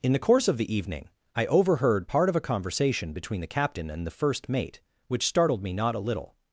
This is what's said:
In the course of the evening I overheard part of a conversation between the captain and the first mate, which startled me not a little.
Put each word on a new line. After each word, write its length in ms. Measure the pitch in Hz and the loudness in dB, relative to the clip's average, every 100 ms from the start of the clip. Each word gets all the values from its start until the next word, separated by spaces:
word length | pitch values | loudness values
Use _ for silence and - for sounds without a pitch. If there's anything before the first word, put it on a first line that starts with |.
In 100 | 127 | 2
the 120 | 135 | 2
course 220 | - 254 - | 4 4 4
of 100 | 120 | 0
the 160 | 113 | 0
evening 360 | 107 95 73 - _ _ | -2 -2 -8 -10 _ _
I 100 | - | -2
overheard 640 | 113 165 185 156 135 101 90 | 2 4 4 4 4 2 0
part 220 | 143 185 | 0 2
of 80 | 170 | 0
a 40 | |
conversation 720 | - 107 90 - 139 131 82 | -2 -2 -2 0 0 0 -6
between 300 | 80 - 98 | -8 -6 -6
the 80 | 82 | -4
captain 420 | 143 143 - 80 | -2 -2 -4 -8
and 160 | 78 85 | -6 -6
the 80 | |
first 340 | - 147 131 - | -2 -2 -2 -4
mate, 320 | 127 - - _ _ _ | -4 -4 -10 _ _ _
which 180 | 123 - | -4 0
startled 340 | - 165 113 | 2 2 0
me 120 | 98 | -2
not 240 | 92 117 110 | -2 -2 -2
a 80 | |
little. 320 | 104 101 90 _ _ | -4 -4 -6 _ _